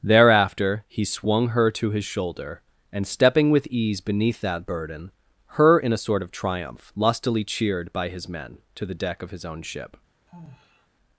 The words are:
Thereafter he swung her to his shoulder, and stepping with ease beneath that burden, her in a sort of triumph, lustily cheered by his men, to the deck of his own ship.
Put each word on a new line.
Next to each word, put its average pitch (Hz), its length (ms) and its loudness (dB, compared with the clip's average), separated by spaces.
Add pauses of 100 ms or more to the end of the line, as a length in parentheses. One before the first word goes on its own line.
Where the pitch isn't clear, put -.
Thereafter 104 840 6
he - 180 -4
swung 107 440 0
her 113 220 2
to 110 200 -4
his 104 140 -4
shoulder, 80 560 -8 (300)
and 101 140 -4
stepping 147 460 4
with 147 160 2
ease 110 340 -2
beneath 107 400 -2
that 87 240 -6
burden, 80 460 -8 (420)
her 156 260 6
in 120 140 0
a 110 40 0
sort 101 260 -2
of 87 80 -12
triumph, 87 640 -6
lustily 113 480 0
cheered 95 500 -4
by 90 160 -4
his 90 180 -12
men, 76 320 -12 (160)
to 107 100 -6
the 90 100 -8
deck 87 260 -6
of 90 100 -12
his 90 140 -12
own 82 160 -10
ship. - 360 -12 (1200)